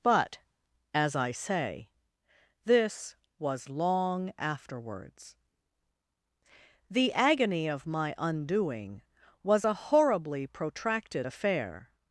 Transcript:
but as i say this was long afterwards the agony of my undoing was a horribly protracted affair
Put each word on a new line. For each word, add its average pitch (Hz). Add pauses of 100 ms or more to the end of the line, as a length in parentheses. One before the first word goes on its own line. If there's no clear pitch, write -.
but 220 (560)
as 151
i 127
say 131 (720)
this 226 (220)
was 135
long 185
afterwards 120 (1500)
the 247
agony 220
of 143
my 156
undoing 147 (420)
was 208
a 214
horribly 170
protracted 160
affair 123 (180)